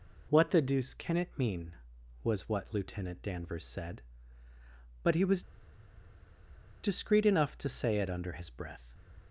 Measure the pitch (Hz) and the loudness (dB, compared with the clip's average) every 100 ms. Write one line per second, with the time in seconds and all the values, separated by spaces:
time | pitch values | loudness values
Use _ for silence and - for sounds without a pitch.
0 | - - - 151 160 170 131 135 127 - | -20 -20 4 4 6 4 4 0 0 -8
1 | - 170 175 - 123 90 85 - - - | -2 -2 -2 -2 -2 -2 -6 -12 -18 -20
2 | - - 117 107 - 104 - 104 95 - | -20 -4 -2 -2 0 -2 0 -4 -2 -4
3 | 92 87 104 90 87 85 - - 85 - | -6 -4 -4 -4 -4 -6 -6 -6 -6 -8
4 | - - - - - - - - - - | -14 -20 -20 -20 -20 -20 -20 -20 -20 0
5 | 170 160 185 185 - - - - - - | 2 4 4 2 0 -18 -20 -20 -20 -20
6 | - - - - - - - - - - | -20 -20 -20 -20 -20 -20 -20 -4 -2 -2
7 | - 214 208 185 147 - 135 - 123 104 | 4 4 6 4 2 -2 -6 0 0 2
8 | 92 87 87 87 87 - 78 - - - | 0 -2 -4 -6 -10 -10 -12 -12 -18 -20
9 | - - - | -18 -20 -18